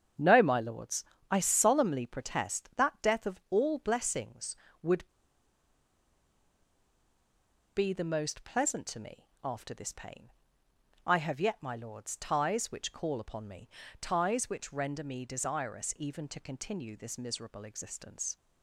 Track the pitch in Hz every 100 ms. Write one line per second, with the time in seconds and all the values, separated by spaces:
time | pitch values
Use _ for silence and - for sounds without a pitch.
0 | _ - 156 247 170 123 113 113 117 -
1 | - _ _ 196 - - 214 285 220 135
2 | 120 - - 147 98 - - - 277 -
3 | 214 226 208 185 _ 196 294 302 - 240
4 | - 139 110 120 - - - _ 160 175
5 | - _ _ _ _ _ _ _ _ _
6 | _ _ _ _ _ _ _ _ _ _
7 | _ _ _ _ _ _ _ - 196 185
8 | 165 156 151 - - 247 285 - - 113
9 | 104 - _ _ 139 117 - 120 - -
10 | - - - _ _ _ _ _ _ _
11 | - 175 156 139 208 214 139 117 117 107
12 | - - - 151 151 220 - - - -
13 | 160 131 110 110 104 92 123 - - -
14 | - 175 175 247 - 180 - 143 139 147
15 | 147 127 127 131 135 151 123 101 - -
16 | 147 143 147 151 - 131 - 202 113 107
17 | 113 - 123 110 117 101 107 - - -
18 | - 98 - - _ _